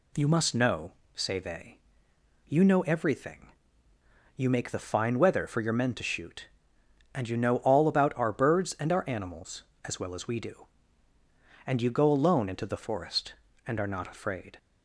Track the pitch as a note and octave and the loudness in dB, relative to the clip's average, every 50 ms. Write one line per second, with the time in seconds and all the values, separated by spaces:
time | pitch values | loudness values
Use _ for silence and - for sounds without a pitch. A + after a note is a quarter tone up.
0 | _ _ _ D#3 C#3+ C#3+ E3 E3 D#3 - - A#2 B2 A#2+ F#2+ D#2+ D#2 F#2+ _ _ | _ _ _ 0 2 2 2 2 2 0 2 2 2 2 2 0 -6 -12 _ _
1 | _ _ _ - - - G2 F#2 - F2+ E2 - - - - _ _ _ _ _ | _ _ _ -8 -6 -4 -4 -4 -4 -8 -12 -12 -14 -18 -20 _ _ _ _ _
2 | _ _ _ _ _ _ _ _ _ _ C3+ D#3+ F#3+ G3 F#3+ F#3 - D3+ E3 E3 | _ _ _ _ _ _ _ _ _ _ 2 4 6 6 6 4 2 0 -2 0
3 | - E3 B2+ - - - D#2 - - - _ _ _ _ _ _ _ _ _ _ | 0 0 -2 -2 -6 -18 -18 -18 -20 -20 _ _ _ _ _ _ _ _ _ _
4 | _ _ _ _ _ _ _ - C3 B2+ B2+ B2 B2 - - G2+ - - - G#2+ | _ _ _ _ _ _ _ -2 0 2 2 0 0 -4 -8 -8 -6 -2 0 0
5 | A2 A#2 B2 B2 E3 F#3+ E3 G2 E2 - - A#2 G#2+ A2+ A2+ A#2+ B2+ B2+ A#2 - | 0 0 2 4 4 4 4 2 -4 -2 -4 -2 -2 0 0 0 0 0 -2 -4
6 | - - - - E2+ - - - - - _ _ _ _ _ _ _ _ _ _ | -6 -6 -6 -6 -8 -14 -16 -18 -18 -18 _ _ _ _ _ _ _ _ _ _
7 | _ _ _ C#3 B2 G#2+ A#2 A#2 A#2+ A#2+ B2 B2 - C3 C3+ C#3+ D#3 D#3 D#3 D3+ | _ _ _ -8 -4 -2 -2 0 2 2 2 2 4 4 6 6 6 4 4 2
8 | C#3 D3+ - - A#2+ A2 G2+ - C3 C#3+ E3 F#3 F#3 - - - C#3+ D#3+ F3 F#3 | 2 2 0 0 -2 -2 2 2 4 4 4 2 0 -4 -6 -6 -2 0 0 0
9 | - - B2+ G#2+ F#2+ F2+ E2+ D#2+ - - - - - _ _ _ - - - - | -2 -4 -6 -6 -6 -8 -12 -14 -14 -14 -16 -16 -16 _ _ _ -12 -12 -8 -8
10 | - F#2 F2+ F2+ - - A#2+ A2+ G2+ G2+ - - - _ _ _ _ _ _ _ | -8 -8 -8 -10 -6 -6 -6 -6 -6 -10 -14 -14 -20 _ _ _ _ _ _ _
11 | _ _ _ _ _ _ _ _ _ _ - - - - C3 A#2+ A#2 B2 A#2+ D3 | _ _ _ _ _ _ _ _ _ _ -20 -14 -6 -4 -2 0 0 0 2 4
12 | D3 D3+ D3 C#3 C#3 F3 F3+ C3+ G#2 F#2+ F#2 - A2+ G2+ G#2 - - - A2 F2+ | 4 4 4 4 4 4 4 2 0 -2 -4 -6 -6 -6 -6 -8 -6 -6 -6 -6
13 | E2 - - - - - - _ _ _ _ _ _ - A#2 G#2+ G2+ G2+ G2 F#2 | -6 -6 -8 -8 -8 -8 -20 _ _ _ _ _ _ -6 -4 -4 -4 -4 -4 -6
14 | F2+ - - - - G#2+ F#2+ F2 - - - - _ _ _ _ | -8 -10 -14 -8 -6 -6 -6 -6 -10 -18 -20 -20 _ _ _ _